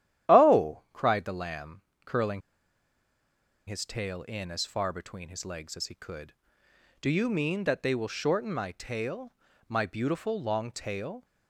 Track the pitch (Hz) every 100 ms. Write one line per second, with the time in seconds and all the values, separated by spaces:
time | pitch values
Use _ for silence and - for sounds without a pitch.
0 | _ _ - 202 302 160 78 76 _ -
1 | 123 107 95 92 87 78 76 95 _ _
2 | - 127 107 101 - _ _ _ _ _
3 | _ _ _ _ _ _ - 101 - 117
4 | 98 90 - 107 90 85 - 110 95 87
5 | - 98 85 85 95 85 78 - - 87
6 | - 80 76 _ _ _ _ _ _ _
7 | 135 165 240 185 147 196 180 131 131 127
8 | 110 - 147 190 233 147 95 - - 113
9 | 117 202 254 _ _ _ _ 113 107 107
10 | 131 165 214 220 117 107 117 - 107 101
11 | 117 240 _ _